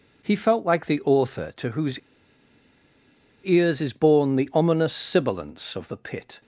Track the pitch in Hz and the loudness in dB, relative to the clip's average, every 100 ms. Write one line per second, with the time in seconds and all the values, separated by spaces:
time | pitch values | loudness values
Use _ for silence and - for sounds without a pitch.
0 | _ _ - 208 220 226 175 170 - 147 | _ _ -4 0 2 0 0 -2 0 -2
1 | 143 139 127 - 80 - - 113 151 131 | 2 2 2 -6 -12 -8 -8 -4 -6 -6
2 | _ _ _ _ _ _ _ _ _ _ | _ _ _ _ _ _ _ _ _ _
3 | _ _ _ _ 190 175 175 143 147 - | _ _ _ _ 2 4 4 0 -4 2
4 | 156 147 139 135 143 160 165 160 160 - | 4 4 4 0 0 0 2 2 0 -4
5 | - 185 123 95 73 - - 95 - 104 | -2 0 0 -6 -10 -14 -12 -12 -12 -14
6 | - - - - | -12 -14 -14 -20